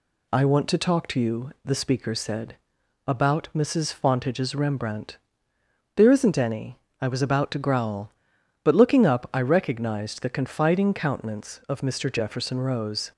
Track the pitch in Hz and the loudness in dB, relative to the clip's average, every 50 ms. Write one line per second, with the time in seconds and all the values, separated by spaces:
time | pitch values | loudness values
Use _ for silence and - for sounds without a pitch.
0 | _ _ _ _ _ _ - 127 139 139 139 147 139 - - 160 - 185 175 165 | _ _ _ _ _ _ 0 2 4 4 4 2 2 0 -2 -2 0 0 0 0
1 | - - - 131 120 113 117 113 123 147 - _ _ 139 139 - - - 135 117 | -2 -4 -2 -2 0 0 -2 -4 -6 -10 -14 _ _ -4 -4 -4 0 0 -2 0
2 | - 117 113 - - - 107 110 113 - - _ _ _ _ _ _ _ _ _ | 0 -6 -6 -6 -6 -6 -6 -6 -8 -10 -16 _ _ _ _ _ _ _ _ _
3 | _ - 131 117 139 139 147 160 - - - 156 151 - - 170 156 - - - | _ -4 0 2 2 2 2 0 -4 -6 -4 -4 -4 -2 -2 -4 -4 -4 -6 0
4 | - 139 127 123 - 135 120 - 131 127 - 139 147 143 143 127 120 110 107 107 | 0 2 2 2 -2 -4 -4 -4 -6 -6 -2 -2 -2 -2 -2 -4 -4 -6 -6 -8
5 | 110 - - _ _ _ _ _ _ _ _ _ _ _ _ _ _ _ _ - | -10 -12 -18 _ _ _ _ _ _ _ _ _ _ _ _ _ _ _ _ 6
6 | 208 240 277 269 - 214 156 147 123 113 113 110 117 117 127 _ _ _ _ _ | 8 8 8 8 6 2 4 2 0 0 -2 -6 -8 -14 -16 _ _ _ _ _
7 | 135 131 123 123 135 123 139 139 143 - - 143 139 143 135 127 113 110 104 101 | -4 -4 0 0 0 0 2 0 0 -2 -4 -4 -2 0 0 0 0 -2 -4 -6
8 | 104 - _ _ _ _ _ _ _ _ _ _ _ 156 143 190 247 - - 269 | -8 -12 _ _ _ _ _ _ _ _ _ _ _ 4 6 6 6 6 8 6
9 | 226 156 123 120 - - - 131 127 127 160 190 - - 123 113 117 113 107 104 | 6 6 4 2 -2 -4 -4 -2 0 2 2 2 2 -2 -4 -4 -4 -4 -4 -4
10 | 104 107 - - - 127 - 151 131 - - - 151 160 180 190 196 202 190 - | -6 -8 -8 -8 -8 -6 -4 -4 -6 -4 -2 0 0 2 2 2 2 0 0 0
11 | - 147 123 - - 110 107 104 - - - - _ - 139 - - 131 - - | -2 -4 -4 -4 -6 -8 -8 -10 -12 -14 -18 -18 _ -8 -6 -4 -4 -4 -4 -4
12 | - 135 - 117 110 104 - 123 - - 131 127 127 131 131 117 107 107 107 - | -6 -4 -2 -4 -4 -4 -6 -8 -6 -6 -4 -4 -2 -2 -2 -4 -4 -4 -6 -6
13 | - - _ | -8 -8 _